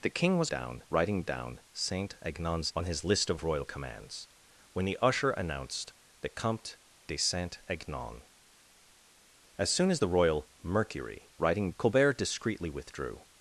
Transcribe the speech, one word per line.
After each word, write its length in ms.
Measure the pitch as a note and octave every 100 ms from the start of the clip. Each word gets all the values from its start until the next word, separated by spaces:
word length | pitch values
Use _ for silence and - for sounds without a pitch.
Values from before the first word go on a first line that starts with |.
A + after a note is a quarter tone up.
The 80 | F#2+
king 300 | - F3 F#3
was 100 | D#3+
down 380 | C2+ B1 A#1+ -
writing 300 | E2 F2 G2+
down 380 | E2 B1+ B1 B1 -
Saint 440 | - - F#2 G2 -
Aignan's 520 | - D2+ E2 E2 D#2+
on 100 | -
his 200 | E2+ D#2+
list 260 | E2+ G2+ -
of 140 | E2+
royal 200 | E2 D2+
commands, 600 | C#2 C#2+ C2+ G#1+ G1+ - - - - - -
when 120 | F#2
the 140 | F#2+ -
usher 300 | B2 - C#3
announced 640 | - F2 C2+ C2+ - - - - -
the 80 | -
Comte 480 | - A#2 A2+ - - - - -
de 100 | D2+
Saint 440 | - F2+ F2 - -
Aignan. 540 | F2 - C#2 A#1 A1+ - - - - - - - - - - - - - -
As 140 | G2
soon 200 | - F#3
as 100 | E3+
the 100 | F#2+
royal 400 | F2 E2+ D2+ - -
"Mercury" 680 | E2 G2+ G#2+ - A1+ G#1 - -
writing, 300 | D#2+ F#2+ F#2+ -
Colbert 400 | A#2+ B2+ C#3+ C3
discreetly 500 | G2 - A#2 G#2+ E2+
withdrew. 540 | C#2+ - - B1+ G#1 - -